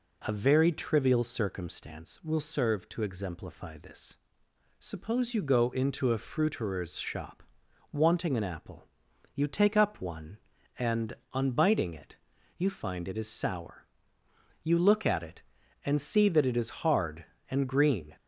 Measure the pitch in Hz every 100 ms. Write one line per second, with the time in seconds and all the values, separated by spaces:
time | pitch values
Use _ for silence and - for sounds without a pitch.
0 | _ _ - 107 117 151 165 165 - 151
1 | 131 123 117 - 101 - 87 - 78 78
2 | 82 - 156 156 - - 120 104 - -
3 | 107 92 95 87 92 - 82 78 76 -
4 | - - _ _ _ _ _ _ - 180
5 | - 240 240 220 143 123 120 127 135 -
6 | 127 113 - - 156 - 107 92 87 -
7 | - 98 76 - - _ _ _ _ 143
8 | 160 175 165 123 98 82 - 82 - _
9 | _ _ _ - 143 - 208 208 202 -
10 | 90 80 78 104 _ _ _ - 120 117
11 | 110 - _ 131 135 123 180 196 90 80
12 | - - _ _ _ _ 190 - 101 92
13 | 87 101 107 - 131 90 85 - _ _
14 | _ _ _ _ _ _ 160 170 180 214
15 | 123 87 80 - - _ _ _ - 147
16 | - 214 208 160 131 120 113 - 165 123
17 | 82 78 - _ _ 135 131 135 151 104
18 | 76 -